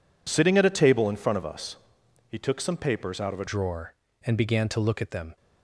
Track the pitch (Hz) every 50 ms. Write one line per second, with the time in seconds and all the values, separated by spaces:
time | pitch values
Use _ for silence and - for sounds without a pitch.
0 | _ _ _ _ _ - - - 156 185 190 202 190 190 190 - 165 135 127 117
1 | 110 101 104 104 - 123 107 95 82 76 - - - - - _ _ _ _ _
2 | _ _ _ _ _ _ - 110 - - 131 - - - 175 - - 143 113 104
3 | - 92 90 - 104 98 95 92 98 - - 101 95 90 85 82 82 - _ _
4 | _ _ _ _ - 123 117 107 117 107 113 110 110 107 - 117 107 110 107 -
5 | 113 - - 92 82 80 80 _ _ _ _ _